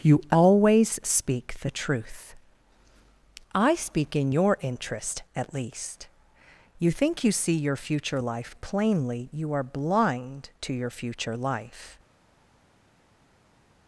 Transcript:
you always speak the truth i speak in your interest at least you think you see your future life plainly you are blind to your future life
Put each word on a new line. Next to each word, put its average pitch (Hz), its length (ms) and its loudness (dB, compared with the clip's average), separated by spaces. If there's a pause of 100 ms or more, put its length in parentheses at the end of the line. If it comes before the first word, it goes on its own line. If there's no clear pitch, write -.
you 147 180 8 (100)
always 202 720 6
speak - 560 -2
the - 100 -4
truth - 680 -6 (1160)
i 247 220 4
speak - 400 -4
in 139 160 2
your 180 320 2
interest - 640 -8 (120)
at - 180 -8
least - 540 -10 (720)
you 170 160 2
think 311 320 0
you 208 80 4
see - 240 0
your 143 180 -2
future 143 460 -4
life 120 420 -6
plainly 143 720 -2
you 151 220 -4
are 139 100 -2
blind 139 880 -2 (120)
to 139 120 -6
your 123 180 -4
future 117 440 -8
life 120 600 -8 (1900)